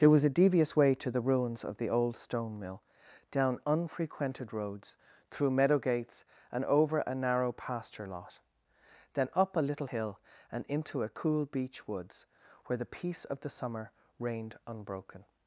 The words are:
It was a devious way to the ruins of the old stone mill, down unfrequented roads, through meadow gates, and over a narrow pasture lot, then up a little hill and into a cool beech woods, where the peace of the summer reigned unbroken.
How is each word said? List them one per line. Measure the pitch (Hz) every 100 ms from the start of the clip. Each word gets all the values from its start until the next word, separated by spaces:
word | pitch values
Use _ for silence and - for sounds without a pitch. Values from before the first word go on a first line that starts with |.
It | 151
was | 151
a | 147
devious | 135 190 175 151
way | 151 139
to | 131 131
the | 123
ruins | 120 131 123 117
of | - 107
the | 110
old | 117 120 117
stone | - 117 113 107
mill, | 95 95 _ _ - - _
down | 139 131 123 147
unfrequented | 156 170 - 165 - 139 131 117
roads, | 110 104 101 - - _ _ _
through | - 139
meadow | 131 139 147
gates, | 127 120 117 - - - _
and | 123
over | 98 147 151 156
a | -
narrow | 131 127 123 127
pasture | - - 120 - - 98
lot, | 90 - - _ _ _ _ _ - -
then | - 131
up | 180 190
a | 175
little | 143 143
hill | 135 117 110 101 _ - _
and | 117 -
into | 147 156 139
a | 107
cool | - 160 151 143
beech | 135 131 - -
woods, | 101 90 - - _ - - -
where | 120
the | 120
peace | - 175 170
of | - 139
the | 143
summer | - 123 113 110 _ _ _
reigned | 120 113 110 - -
unbroken. | 113 101 95 - 92 - _